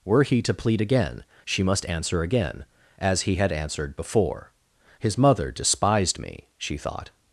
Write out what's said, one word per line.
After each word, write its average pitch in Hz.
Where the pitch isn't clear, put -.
Were 120
he 123
to 113
plead 110
again 101
she -
must 95
answer 82
again 87
as 95
he 95
had 95
answered 76
before. -
"His 107
mother 110
despised 101
me," 50
she 76
thought. -